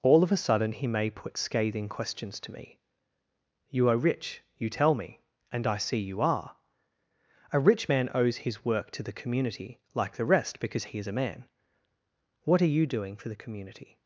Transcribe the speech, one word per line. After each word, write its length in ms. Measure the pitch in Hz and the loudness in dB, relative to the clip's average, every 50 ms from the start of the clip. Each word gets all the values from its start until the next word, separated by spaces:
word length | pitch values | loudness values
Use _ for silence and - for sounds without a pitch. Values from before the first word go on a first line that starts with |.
| - | 8
All 200 | 131 147 160 180 | 8 8 8 8
of 80 | 170 | 4
a 60 | 202 | 2
sudden 340 | 185 - - 113 107 110 107 | 0 2 2 2 4 2 0
he 160 | 113 - 139 | -2 -4 -2
may 220 | 120 113 107 107 110 | -2 0 0 0 -2
put 280 | 107 - - - _ | -4 -6 -12 -10 _
scathing 500 | - - - - 117 110 110 107 110 104 | -8 -8 -2 0 0 0 0 -2 -4 -6
questions 520 | 101 - - 113 - - - 120 101 - - | -6 -6 -6 -6 -6 -6 -8 -10 -10 -10 -12
to 120 | - - | -12 -12
me. 280 | - - - - - _ _ _ _ _ _ _ _ _ _ _ _ _ _ _ _ _ _ _ | -14 -14 -16 -18 -20 _ _ _ _ _ _ _ _ _ _ _ _ _ _ _ _ _ _ _
"You 200 | 135 127 123 123 | 2 4 4 4
are 80 | 113 | 4
rich, 440 | 117 135 170 - - - - - - _ _ _ | 4 2 0 0 0 -8 -12 -12 -14 _ _ _
you 120 | _ 113 110 | _ -6 -6
tell 260 | - - 143 160 151 | 0 2 4 4 4
me, 240 | 113 90 - - _ _ _ _ _ _ _ | 2 -2 -8 -12 _ _ _ _ _ _ _
and 160 | - 120 113 | -6 -2 0
I 100 | 113 104 | 0 -2
see 220 | 101 - - 135 113 | -2 -2 -2 -2 -2
you 220 | 98 95 95 98 | -2 -4 -2 -2
are. 340 | 123 165 151 104 - - - _ _ _ _ _ _ _ _ _ _ _ _ _ _ _ _ _ _ _ | 0 0 0 -2 -4 -10 -20 _ _ _ _ _ _ _ _ _ _ _ _ _ _ _ _ _ _ _
A 80 | - 143 | -2 4
rich 320 | 135 180 233 - - - | 6 6 4 4 2 0
man 220 | 143 131 127 123 | 2 2 0 0
owes 260 | - 131 123 123 117 - - | 2 2 2 2 2 0 -4
his 200 | 127 110 - _ | -6 -6 -2 _
work 260 | 120 110 107 101 - | -2 -2 -2 -2 -6
to 120 | - - | -10 -10
the 100 | 117 - | -8 -8
community 680 | 98 - - 120 120 127 135 117 107 - 95 - - _ _ _ _ | -10 -8 -6 -2 -2 0 -2 -2 -4 -8 -12 -14 -14 _ _ _ _
like 220 | 123 101 98 - | -2 -2 -2 -2
the 80 | - 117 | -4 2
rest 340 | 123 185 156 - - - - | 2 2 2 2 -4 -8 -6
because 260 | - 107 - 117 - | -8 -4 -4 -6 -6
he 140 | - - 107 | -6 -8 -8
is 80 | 98 | -6
a 60 | 101 | -4
man. 320 | 98 123 135 110 - - - _ _ _ _ _ _ _ _ _ _ _ _ _ _ _ _ _ _ _ | -4 -4 -4 -4 -6 -10 -18 _ _ _ _ _ _ _ _ _ _ _ _ _ _ _ _ _ _ _
What 180 | _ 147 175 170 | _ 2 2 4
are 120 | 175 160 143 | 4 2 4
you 80 | 156 160 | 2 0
doing 320 | 135 127 110 98 95 104 | 0 0 -4 -4 -6 -10
for 120 | 107 - 117 | -10 -10 -10
the 60 | 107 | -10
community?" 600 | - - 117 110 101 95 95 - - - - _ _ _ | -10 -10 -12 -10 -10 -12 -12 -16 -18 -20 -20 _ _ _